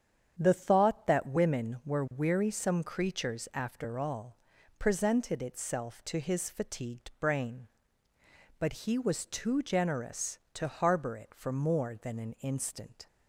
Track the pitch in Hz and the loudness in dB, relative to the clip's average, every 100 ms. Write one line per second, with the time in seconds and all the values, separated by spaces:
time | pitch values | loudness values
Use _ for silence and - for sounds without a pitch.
0 | _ _ _ - 175 180 - 190 208 - | _ _ _ 2 4 4 4 6 6 4
1 | - 147 135 143 170 131 113 123 143 143 | 2 2 2 2 4 2 -2 -6 -2 -2
2 | 135 127 156 180 214 - 196 175 160 - | -2 0 2 2 0 0 0 0 0 -2
3 | 185 - 127 117 - 135 123 - 117 120 | -2 0 -4 -4 -6 -4 -6 -6 -6 -4
4 | 151 120 120 - _ _ - _ 214 190 | -4 -4 -8 -18 _ _ -20 _ 0 2
5 | 208 240 - 143 127 - - 127 117 - | 2 2 0 -4 -4 -8 -4 -4 -4 -10
6 | - 160 147 180 - - - - 120 120 | -6 -4 0 -2 -2 -6 -8 -6 -8 -8
7 | - - 151 143 120 123 117 _ _ _ | -14 -2 0 0 -2 -8 -16 _ _ _
8 | _ _ _ - - _ 160 - - 247 | _ _ _ -20 -20 _ -4 -2 -2 0
9 | 240 156 - - 226 269 277 185 175 139 | 2 -2 -4 -4 0 0 2 2 2 0
10 | 120 - - - _ - 151 - 170 180 | -4 -6 -8 -8 _ -6 -6 2 2 4
11 | 135 113 110 - 131 131 151 165 120 113 | 0 -8 -12 -8 -4 0 2 2 0 -4
12 | 123 113 113 117 135 131 - - 110 - | -6 -6 -6 -6 -4 -2 -4 -8 -16 -18
13 | - _ | -20 _